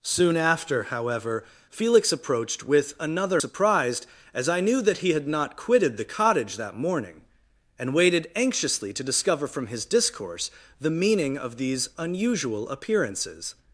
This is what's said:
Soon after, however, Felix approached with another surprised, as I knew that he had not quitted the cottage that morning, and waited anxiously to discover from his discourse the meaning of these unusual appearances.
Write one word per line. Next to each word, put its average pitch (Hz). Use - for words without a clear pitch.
Soon 175
after, 160
however, 117
Felix 226
approached 117
with 143
another 170
surprised, 139
as 127
I 175
knew 233
that 196
he 180
had 151
not 151
quitted 190
the 107
cottage 147
that 101
morning, 120
and 131
waited 170
anxiously 202
to 131
discover 139
from 127
his 110
discourse 98
the 156
meaning 165
of 120
these 131
unusual 165
appearances. 107